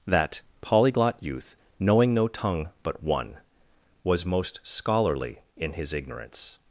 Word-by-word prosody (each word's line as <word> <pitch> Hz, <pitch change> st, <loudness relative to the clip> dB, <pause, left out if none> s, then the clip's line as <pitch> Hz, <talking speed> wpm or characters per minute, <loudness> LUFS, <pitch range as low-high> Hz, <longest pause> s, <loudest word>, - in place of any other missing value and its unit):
That 85 Hz, -5 st, +2 dB, 0.2 s
polyglot 120 Hz, +1 st, +4 dB
youth, 70 Hz, -6 st, -8 dB, 0.2 s
knowing 110 Hz, +5 st, +6 dB
no 110 Hz, -1 st, +4 dB
tongue 90 Hz, -8 st, -3 dB
but -, -, -5 dB
one, -, -, -1 dB, 0.7 s
was 90 Hz, -1 st, +2 dB
most 90 Hz, 0 st, -1 dB
scholarly 110 Hz, -11 st, 0 dB, 0.2 s
in 80 Hz, -2 st, -5 dB
his 75 Hz, -3 st, -5 dB
ignorance. 70 Hz, -3 st, -7 dB
90 Hz, 125 wpm, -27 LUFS, 80-110 Hz, 0.7 s, knowing